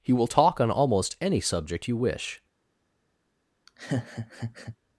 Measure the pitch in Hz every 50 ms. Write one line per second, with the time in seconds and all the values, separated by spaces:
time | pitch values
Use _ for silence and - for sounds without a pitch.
0 | _ - 127 123 120 120 - 151 151 180 - - 123 113 101 127 143 135 107 95
1 | 92 - - _ - 196 180 104 - - 98 85 78 76 85 85 - - 120 113
2 | 123 104 73 - - - - - _ _ _ _ _ _ _ _ _ _ _ _
3 | _ _ _ _ _ _ _ _ _ _ _ _ _ - _ _ - - 143 123
4 | - - - - 110 - - - 117 113 - - - - 113 _ _ _ _